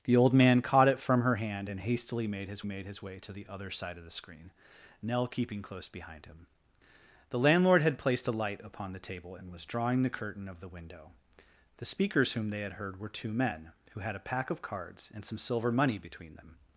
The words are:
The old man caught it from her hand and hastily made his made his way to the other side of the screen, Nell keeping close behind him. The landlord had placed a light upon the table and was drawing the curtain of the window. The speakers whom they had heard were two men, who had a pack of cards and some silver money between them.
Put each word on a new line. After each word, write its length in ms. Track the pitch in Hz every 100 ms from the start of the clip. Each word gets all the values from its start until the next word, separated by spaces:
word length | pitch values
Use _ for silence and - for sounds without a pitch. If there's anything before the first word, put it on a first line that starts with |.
The 100 | -
old 180 | 120 127
man 280 | 131 127 123
caught 260 | - 135 135
it 120 | 127
from 220 | - 127
her 140 | 123
hand 340 | 110 110 101 101
and 120 | 95
hastily 460 | 98 120 - 117 110
made 220 | 101 98
his 160 | 101
made 220 | 104 98 98
his 160 | 98
way 160 | 98 95
to 100 | -
the 140 | 98 98
other 200 | 98 95
side 280 | - 90 85
of 60 |
the 60 | 82
screen, 400 | - - 80 85 _ _ - - _
Nell 240 | 107 123 123
keeping 360 | - 117 104
close 260 | - 92 -
behind 380 | 90 78 78 -
him. 200 | 80 85 _ _ _ _ _ _ _ _
The 100 | 123
landlord 420 | 139 175 185 180
had 160 | 156 131
placed 300 | 135 127 -
a 40 |
light 280 | 110 107 101
upon 300 | 104 - 95
the 80 | 92
table 340 | - 92 87
and 180 | 90 92
was 140 | 87 -
drawing 380 | 120 120 127
the 60 | 131
curtain 380 | - 107 95 98
of 120 | 85
the 80 | 92
window. 420 | 87 82 85 76 - _ - _ _ _ _
The 60 |
speakers 500 | - - 196 156 127
whom 160 | 117 107
they 100 | 104
had 140 | 101
heard 260 | 87 101 92
were 80 | 104
two 240 | - 113
men, 380 | 113 127 80 82 _ _
who 80 | 110
had 160 | 101 98
a 40 |
pack 300 | - 131 131
of 120 | -
cards 480 | - 117 87 92 -
and 100 | 107
some 140 | - 110
silver 340 | - 120 120
money 260 | 117 139 101
between 380 | 87 - 82 80
them. 220 | - - _